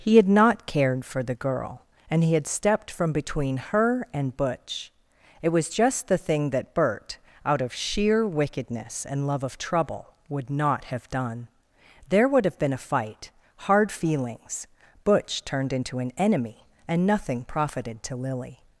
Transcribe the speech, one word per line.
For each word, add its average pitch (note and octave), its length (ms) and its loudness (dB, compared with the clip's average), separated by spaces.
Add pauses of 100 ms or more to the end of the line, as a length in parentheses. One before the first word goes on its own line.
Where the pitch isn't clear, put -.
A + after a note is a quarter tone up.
He A3 140 4
had G#3+ 120 10
not G#3 380 6
cared C3 400 0
for - 160 -4
the B2 140 -4
girl, B2+ 500 -4 (240)
and E3 140 4
he D#3+ 100 4
had D3+ 140 0
stepped - 420 0
from E3 240 -2
between C#3+ 440 -2
her A#3 540 0
and C#3 240 -2
Butch. - 560 -6 (520)
It E3 60 2
was E3 200 2
just - 380 0
the F#3+ 100 2
thing D3 320 0
that B2+ 240 -4
Bert, B2 460 -2 (260)
out C#3+ 160 0
of B2 100 -4
sheer G#3+ 560 0
wickedness C#3 800 -4
and C#3+ 200 -2
love C#3+ 160 -2
of C3 160 -8
trouble, - 560 -4 (120)
would C#3 220 -6
not C#3+ 360 0
have - 260 -8
done. A#2+ 380 -6 (600)
There G#3+ 180 4
would C4+ 180 2
have E3+ 120 -2
been C#3+ 160 0
a B2+ 60 -6
fight, A2 500 -4 (380)
hard G3+ 240 4
feelings, C3+ 760 -4 (380)
Butch - 420 0
turned C3+ 260 -2
into B2+ 280 -4
an B2+ 180 -4
enemy, E3 480 0 (220)
and E3+ 180 2
nothing F#3+ 380 0
profited B2+ 580 -6
to - 140 -8
Lily. B2+ 480 -8 (180)